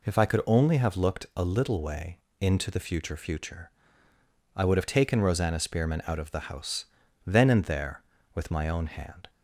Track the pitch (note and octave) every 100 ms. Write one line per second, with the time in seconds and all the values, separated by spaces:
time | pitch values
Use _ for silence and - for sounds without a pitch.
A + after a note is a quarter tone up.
0 | - G#2 G#2+ G#2+ - A2+ D3 D3+ A#2+ F#2
1 | F#2 - - - F2+ G2+ C3+ G2 D2+ D2+
2 | F2 E2+ _ _ F#2+ F#2 - F#2 - E2+
3 | - D2+ - D#2 - E2+ E2+ _ _ _
4 | _ _ _ _ _ - F#2 F#2+ - C#3
5 | C#3 A#2 G2 E2+ E2+ D#2+ - E2+ D#2+ D#2
6 | - D#2 D2+ D#2 - C2+ - - - _
7 | _ _ - G#2 C3 A2+ - D2+ C#2+ -
8 | _ _ _ - - E2 D#2 E2 D#2+ -
9 | - - - _